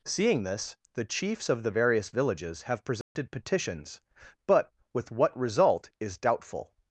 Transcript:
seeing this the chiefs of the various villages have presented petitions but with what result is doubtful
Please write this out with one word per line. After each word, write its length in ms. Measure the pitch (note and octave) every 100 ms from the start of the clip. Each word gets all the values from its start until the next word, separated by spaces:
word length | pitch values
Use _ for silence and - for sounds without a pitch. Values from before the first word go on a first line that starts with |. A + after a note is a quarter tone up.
seeing 380 | - - A3 E3
this 320 | F#2+ G2+ - - _
the 120 | -
chiefs 420 | A2 - F#3+ A3 -
of 160 | A#2+
the 80 | A2
various 380 | G#2 A#2+ A2+ G2+
villages 540 | A2+ C#3 E2+ E2+ E2
have 200 | - A#2+
presented 480 | - A2 - - C3+
petitions 680 | B2+ - F#3 - E2 D2 - _ _ - _ -
but 240 | F#3 - _ _
with 180 | B2 -
what 240 | A2+ D#3 B2
result 520 | B2 G#2+ F3+ E2+ - _
is 180 | G#2+ F#2
doubtful 560 | A#2+ A#2 - E2+ - _ _